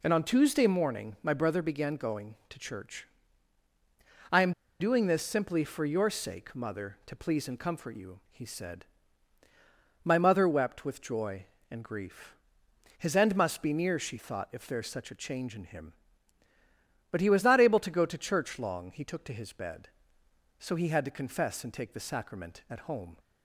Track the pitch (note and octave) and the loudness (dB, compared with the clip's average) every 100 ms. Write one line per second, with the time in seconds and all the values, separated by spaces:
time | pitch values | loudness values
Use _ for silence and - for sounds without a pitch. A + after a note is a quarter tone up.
0 | D#3+ E3 D#3 B3 C#4+ - A3+ F3+ D3+ A2 | 4 2 4 6 6 6 4 4 0 -2
1 | G#2+ G2+ D#3+ C#3+ D#3+ E3+ D#3+ D3 D3 D3+ | -10 -6 -2 2 2 2 -2 -2 -2 -2
2 | A#2+ G#2+ G#2 A2 _ - - G#2 - - | -4 -4 -8 -16 _ -16 -10 -10 -10 -16
3 | - _ _ _ _ _ _ _ _ _ | -18 _ _ _ _ _ _ _ _ _
4 | _ - - F3 F#3 F3 _ _ G3+ B3 | _ -20 2 4 4 0 _ _ 2 4
5 | G3 D#3+ - A3 G3+ E3+ D3 - D3+ E3 | 4 2 0 -4 0 -2 -2 -2 -2 2
6 | G#3 - - F2+ - C3 A2+ G2+ G2+ G#2 | 0 -2 -8 -10 -12 -8 -8 -6 -10 -12
7 | - - - D3+ - B2 F3+ E3 B2+ G#2+ | -18 -8 -2 -2 -2 -6 -6 -6 -10 -12
8 | F#2 F2+ _ _ A#2 - F2+ F2 - _ | -14 -16 _ _ -14 -10 -10 -12 -16 _
9 | _ _ _ _ _ _ _ _ _ _ | _ _ _ _ _ _ _ _ _ _
10 | E3+ E3 F#3 F#3+ F#3 D3 B2+ - D3 - | 2 6 6 6 4 4 0 -4 -8 -8
11 | - A2+ G#2+ F#2+ F2+ _ _ A#2 G#2+ G#2+ | -6 -4 -4 -8 -14 _ _ -14 -8 -8
12 | F#2 - - _ _ _ _ _ _ _ | -8 -12 -20 _ _ _ _ _ _ _
13 | E3 F3 G#3+ F#3+ E3 - D#3 D3+ F3+ E3 | 0 4 4 4 2 2 -2 0 2 0
14 | - A#2+ - G2+ G2+ B2+ - B2 A2 B2+ | -4 -10 -8 -8 -6 -10 -6 -6 -6 -10
15 | - - - C3 B2+ G#2+ F2 E2+ D#2 - | -12 -14 -8 -6 -6 -10 -12 -14 -16 -20
16 | _ _ _ _ _ _ _ _ _ _ | _ _ _ _ _ _ _ _ _ _
17 | _ E3+ G3+ G3 A#3+ B3+ A#3+ G#3 - E3+ | _ 0 4 6 8 8 8 6 2 0
18 | E3 D#3 - F#3+ C3+ - A2 F2+ F2+ - | 0 -2 -2 -2 -2 -6 -4 -4 -8 -10
19 | C#3+ E3+ - A2+ G#2+ - F2+ E2 - _ | -10 -10 -10 -10 -10 -10 -10 -10 -18 _
20 | _ _ _ _ _ _ - E3+ E3+ D#3 | _ _ _ _ _ _ -6 -2 0 0
21 | C3+ - C3+ - C#3 - B2 - A#2 - | 0 -6 -8 -2 -4 -4 -10 -10 -10 -10
22 | - C3+ - G2+ E2+ - _ A2+ - C3+ | -6 -8 -8 -12 -12 -16 _ -14 -8 -10
23 | F2 E2+ _ _ | -10 -18 _ _